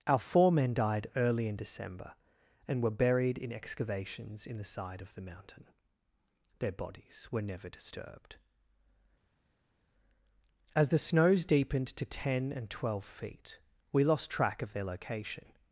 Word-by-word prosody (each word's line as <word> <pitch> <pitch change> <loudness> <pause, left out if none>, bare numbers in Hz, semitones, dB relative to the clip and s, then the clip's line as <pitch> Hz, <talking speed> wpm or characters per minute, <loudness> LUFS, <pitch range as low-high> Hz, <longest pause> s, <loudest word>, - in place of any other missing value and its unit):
Our 135 -3 +5
four 180 +9 +6
men 135 -7 +3
died 105 -1 0
early 120 -3 +2
in 105 - -4
December 100 -3 -7 0.5
and 125 -4 -1
were 115 - +2
buried 125 +3 +3
in 125 -2 -7
excavations 105 0 -7
in 120 - -9
the 105 - -9
side 95 -1 -6
of 95 - -16
the - - -13
mountain. 95 +1 -16 0.9
Their - - -2
bodies - - -11
were 115 - -2
never 95 -3 -8
disturbed. - - -9 2.4
As 150 -3 +5
the 160 - +5
snows 170 +3 +6
deepened 135 -3 +2
to - - -4
ten 130 0 -2
and 125 -7 -8
twelve 105 -4 -4
feet, - - -14 0.3
we 140 0 +5
lost 155 -3 +2
track - - 0
of 105 - -6
their 100 - -5
location. 105 +4 -8
115 Hz, 145 wpm, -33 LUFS, 100-135 Hz, 2.4 s, four